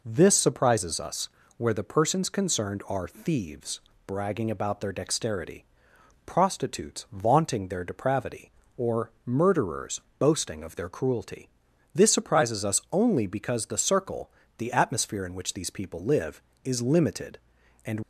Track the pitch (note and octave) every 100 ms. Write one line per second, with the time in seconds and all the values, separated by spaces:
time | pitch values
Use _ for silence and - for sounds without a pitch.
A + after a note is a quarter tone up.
0 | A2+ A2 F#3+ - D3+ C3+ B2+ A2+ F2 D#2
1 | D2+ - - _ _ - A#2 G#2+ - -
2 | D#3 F#3+ F#3 - F#3+ - G2+ G2+ - G2
3 | F2 - - D3 E2 C#2+ - - _ _
4 | - G2 G2+ G#2 A2 G#2 G#2 G#2 G2+ F#2+
5 | F#2 - A2+ G2 D#2 - _ _ _ _
6 | - _ - - F#3 - B2+ - D2+ -
7 | - F#2+ A2 C#3+ D#3+ A2+ F#2 F#2 F2 -
8 | C3 C3+ F#2 - - _ _ - A#2 A#2
9 | A2 _ - B2+ F#3 E3+ F#2+ C#2 C2 -
10 | _ _ C#3 D#3+ - D#2 D#2+ - E2+ -
11 | C3 A#2 - - - _ _ _ _ C#3+
12 | G#3+ - - D#3 A#2 G#2+ G2+ - _ E3+
13 | A#3+ E3 G2+ G#2 - A#2+ - G#2 - G3
14 | - C2 - _ _ - A#2 B2+ F3 B2
15 | - G#2+ F2+ F#2 - G2 F2 - F#2 E2
16 | G#2 C#3+ D#2 - _ _ C3 B2 A#2+ E3
17 | C3 - - - _ _ _ _ - A2